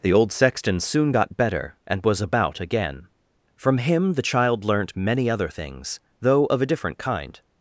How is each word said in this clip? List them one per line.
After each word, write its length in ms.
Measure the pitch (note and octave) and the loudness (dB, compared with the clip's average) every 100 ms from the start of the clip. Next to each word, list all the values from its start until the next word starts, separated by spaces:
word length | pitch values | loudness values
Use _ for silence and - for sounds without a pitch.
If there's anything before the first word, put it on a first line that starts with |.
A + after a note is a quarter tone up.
The 120 | F#2+ | 4
old 180 | G2 A2+ | 4 4
sexton 480 | - C3 - A2 F2+ | 2 2 2 -2 0
soon 320 | - D3+ D3+ | 0 0 2
got 280 | B2 - - | 0 -2 0
better, 400 | A#2 F2+ C#2+ _ | -2 -2 -8 _
and 180 | - G2 | -6 -2
was 180 | A2 G2+ | 0 0
about 400 | G#2 A#2+ E2+ - | 0 0 0 -4
again. 460 | F2 A2+ E2+ C2+ - _ _ _ _ _ | -4 -2 -2 -8 -18 _ _ _ _ _
From 220 | C3+ C3 | 0 0
him 340 | B2+ E3+ F#3+ | 2 2 2
the 80 | C#3+ | 0
child 420 | - C3 B2 A#2 | 0 0 2 0
learnt 320 | G#2+ G#2 F#2+ | 0 0 0
many 340 | - G2 B2+ A#2+ | -2 -2 0 0
other 200 | A2+ E2+ | -2 -4
things, 520 | - D2 C2+ - - _ _ | -6 -12 -10 -10 -12 _ _
though 240 | A#2+ C#3 C#3+ | 2 2 2
of 140 | C3 | 2
a 60 | C3+ | 0
different 320 | D#3 E2+ - | -2 -4 -6
kind. 420 | C3 G2 C2+ - _ _ | -6 -6 -8 -16 _ _